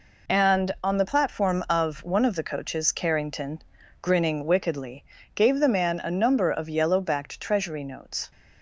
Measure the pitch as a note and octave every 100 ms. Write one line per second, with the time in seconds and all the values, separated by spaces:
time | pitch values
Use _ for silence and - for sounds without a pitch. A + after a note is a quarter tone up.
0 | - _ - G3 G3 F#3+ F#3 - F#3+ G3
1 | F#3+ C#4+ C#4+ - F#3+ F3+ - E3+ D#3+ D3
2 | F3 F#3+ B3+ E3+ D3 D3+ - D#3+ D#3 -
3 | E3+ D#3 D3+ - C#3 D#3 - _ - -
4 | F3+ F3+ E3 D3+ D3 F#3 F3+ C#3+ C3 B2+
5 | _ - - - A3 C#4 C#4+ G3 F3 F3
6 | - F3+ A#3 C4+ F3 - D#3+ D#3 D#3+ F#3
7 | F3+ C#3+ C#3+ - - G#3 F3+ D3+ C#3 B2+
8 | - - - - - -